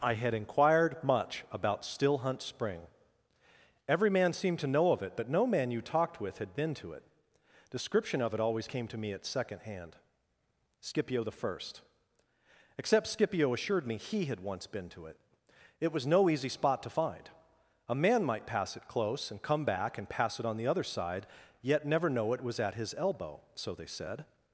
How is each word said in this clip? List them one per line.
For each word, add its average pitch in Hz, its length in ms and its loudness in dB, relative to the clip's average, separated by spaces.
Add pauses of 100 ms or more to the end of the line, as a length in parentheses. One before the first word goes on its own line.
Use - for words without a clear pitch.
I 120 120 2
had 117 180 2
inquired 147 680 4
much 127 480 2
about 101 340 -2
Still 139 340 0
Hunt 131 220 -4
Spring. 87 460 -8 (1000)
Every 180 220 4
man 185 240 6
seemed 175 260 0
to 147 80 -2
know 156 240 6
of 107 120 2
it, 95 120 -6
but 117 140 -4
no 180 160 4
man 160 240 2
you 117 120 -2
talked - 380 -2
with 95 200 -6
had 95 160 -6
been 156 200 -2
to 85 180 -12
it. 67 100 -14 (680)
Description - 520 -2
of 113 120 0
it 110 60 -2
always 113 280 0
came 120 240 -6
to 120 80 -8
me 107 160 -4
at 95 120 -8
second 113 360 -6
hand. 90 360 -12 (840)
Scipio 127 440 -2
the 107 80 -4
first - 500 -6 (960)
except; - 300 4
Scipio 160 440 2
assured 165 340 0
me 110 100 -2
he 196 300 -2
had 123 140 -4
once 92 280 -6
been 92 220 -8
to 82 180 -14
it 80 120 -16 (600)
It 160 100 0
was 147 140 -2
no 175 240 6
easy 135 200 0
spot 135 340 0
to 117 80 -8
find; 113 420 -2 (580)
a 120 60 0
man 196 300 4
might 113 220 -2
pass 104 300 -2
it - 120 -16
close 113 420 -2
and 104 100 -12
come 151 240 0
back 104 320 -2
and 101 120 -8
pass - 320 -2
it 117 40 -4
on 113 120 0
the 113 100 -2
other 160 160 2
side, 92 440 -4 (360)
yet 147 240 2
never 160 240 2
know 117 220 2
it 127 100 -2
was 120 160 -4
at 101 160 0
his 110 200 -6
elbow: 107 480 -4 (120)
so - 200 -8
they 82 120 -12
said. 104 380 -10 (300)